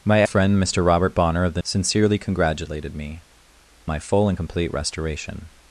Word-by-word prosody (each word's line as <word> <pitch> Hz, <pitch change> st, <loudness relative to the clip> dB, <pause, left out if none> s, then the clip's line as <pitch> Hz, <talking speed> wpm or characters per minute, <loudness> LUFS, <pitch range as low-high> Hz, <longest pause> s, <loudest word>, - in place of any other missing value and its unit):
My 105 Hz, 0 st, +5 dB
friend, 100 Hz, -1 st, +3 dB
Mister 95 Hz, -1 st, +1 dB
Robert 85 Hz, +2 st, +3 dB
Bonner, 85 Hz, 0 st, +2 dB
of 85 Hz, -, -1 dB
the 90 Hz, -, -3 dB
Sincerely 105 Hz, +2 st, +2 dB
congratulated 80 Hz, -6 st, -3 dB
me 75 Hz, +3 st, -11 dB, 0.6 s
my 75 Hz, -1 st, -4 dB
full 100 Hz, +5 st, +1 dB
and 90 Hz, -1 st, -2 dB
complete 85 Hz, 0 st, -4 dB
restoration. 75 Hz, +1 st, -6 dB
90 Hz, 160 wpm, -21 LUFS, 80-100 Hz, 0.6 s, My